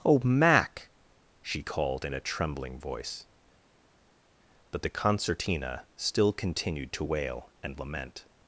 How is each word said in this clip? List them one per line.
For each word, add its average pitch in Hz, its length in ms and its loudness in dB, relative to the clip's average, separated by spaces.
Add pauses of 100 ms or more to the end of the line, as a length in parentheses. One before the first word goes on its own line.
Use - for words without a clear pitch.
"Oh, 147 200 8
Mac," 135 640 4 (540)
she - 180 -6
called 69 440 -2
in 69 80 -4
a 67 140 -6
trembling 67 520 -4
voice. - 480 -8 (1400)
But 78 140 -6
the 78 60 -2
concertina 85 920 0 (120)
still 104 360 2
continued 80 600 -4
to - 120 -6
wail 71 520 -4 (100)
and 69 160 -8
lament. 69 460 -10 (220)